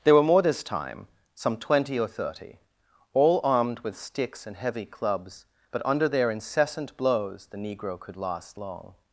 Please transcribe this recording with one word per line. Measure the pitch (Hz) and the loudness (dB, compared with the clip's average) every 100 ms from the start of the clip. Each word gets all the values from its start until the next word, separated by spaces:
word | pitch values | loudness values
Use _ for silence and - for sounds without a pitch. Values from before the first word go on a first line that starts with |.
There | 151 | 8
were | 147 | 8
more | 151 180 | 8 6
this | 170 131 | 4 -2
time, | - 90 65 55 - _ _ | -4 -6 -6 -12 -18 _ _
some | - 127 113 | -4 -2 -2
twenty | - 143 139 127 | 2 2 2 -4
or | 107 | -4
thirty, | - 78 - - - _ _ _ _ _ | -4 -8 -8 -18 -20 _ _ _ _ _
all | 131 151 175 | 4 4 4
armed | 139 127 120 117 | 2 2 2 -4
with | 110 | -10
sticks | 95 - - 127 - 110 | -10 -12 -6 -6 -6 -16
and | |
heavy | 98 127 113 | -6 -6 -6
clubs, | 101 - 110 95 92 - _ _ _ | -12 -6 -4 -2 -6 -20 _ _ _
but | 123 | -6
under | 131 143 156 | -2 0 2
their | 135 123 | 2 0
incessant | 110 - - 143 - 139 - | -2 -4 0 0 -2 -10 -2
blows | 131 117 101 95 - | 0 0 -2 -10 -14
the | 101 | -10
Negro | 104 101 101 90 | -8 -6 -8 -8
could | - 92 | -12 -10
last | 95 85 - | -8 -8 -12
long. | - 98 87 87 90 _ | -12 -12 -12 -16 -20 _